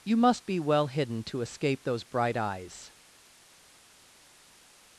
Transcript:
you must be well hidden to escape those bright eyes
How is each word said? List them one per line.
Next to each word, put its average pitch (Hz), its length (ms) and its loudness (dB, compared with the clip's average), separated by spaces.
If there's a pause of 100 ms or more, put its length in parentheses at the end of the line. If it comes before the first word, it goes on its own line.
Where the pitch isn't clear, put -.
you 220 140 2
must 240 300 4
be 185 120 0
well 147 280 2
hidden 123 380 -2
to 127 160 -6
escape 135 440 -4
those 120 220 -4
bright 120 320 0
eyes 95 560 -8 (2000)